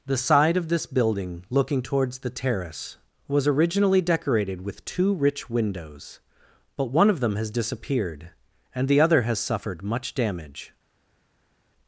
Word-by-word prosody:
The 135 -1 0
side 145 +7 +4
of 170 -3 -2
this 170 -1 0
building 100 -9 -1
looking 135 0 +1
towards 130 -1 -1
the 125 -2 -5
terrace 120 -11 -4 0.3
was 145 0 +1
originally 185 +6 +3
decorated 115 - 0
with 100 +1 -9
two 190 +2 0
rich 140 -5 0
windows, 95 -11 -5 0.6
but 135 -3 -3
one 165 +9 +6
of 195 -7 +1
them 115 -5 0
has 110 0 -4
disappeared, 110 - -3 0.4
and 130 +1 -1
the 140 +1 +5
other 160 -4 +5
has 115 -1 -1
suffered 85 +2 -4
much 120 +5 -4
damage. 90 - -4
125 Hz, 145 wpm, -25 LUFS, 105-145 Hz, 0.6 s, one